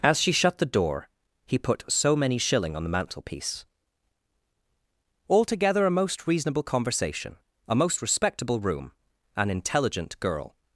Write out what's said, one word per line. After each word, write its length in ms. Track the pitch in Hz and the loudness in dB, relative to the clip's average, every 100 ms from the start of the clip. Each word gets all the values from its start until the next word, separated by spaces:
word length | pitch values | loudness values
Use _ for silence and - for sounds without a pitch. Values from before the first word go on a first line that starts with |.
As 160 | 143 156 | 4 4
she 120 | - | 2
shut 260 | 165 175 - | 2 2 2
the 80 | |
door 440 | 147 110 82 71 - _ _ _ | 0 2 0 -2 -8 _ _ _
he 120 | - 127 | -4 -4
put 240 | - 113 - | -2 -4 -2
so 240 | - 143 | 0 2
many 220 | 151 135 123 | 2 0 0
shilling 380 | - 127 82 | 0 0 0
on 80 | 78 | -4
the 60 | 82 | -2
mantelpiece. 760 | 87 92 - - 71 - - - _ _ _ _ _ _ _ _ _ _ _ _ _ _ _ - | -2 -4 -10 -12 -8 -8 -10 -14 _ _ _ _ _ _ _ _ _ _ _ _ _ _ _ 2
Altogether 560 | 196 226 202 196 202 | 4 4 0 2 2
a 60 | 196 | 2
most 360 | 175 190 - - | 2 0 -2 0
reasonable 360 | 170 151 147 | 0 0 -2
conversation; 720 | - 127 120 - 80 - - - _ _ - | 0 -2 0 -2 -4 -4 -10 -14 _ _ -2
a 80 | |
most 260 | 113 175 - | 2 2 0
respectable 580 | 113 - 208 - 120 117 | 0 2 0 -2 -4 0
room; 340 | 101 73 65 _ _ _ _ | 0 -2 -6 _ _ _ _
an 140 | - 101 | -2 0
intelligent 680 | 92 - 151 123 92 82 - | 0 0 0 0 -2 -8 -4
girl. 360 | 98 76 - _ _ | -4 -4 -8 _ _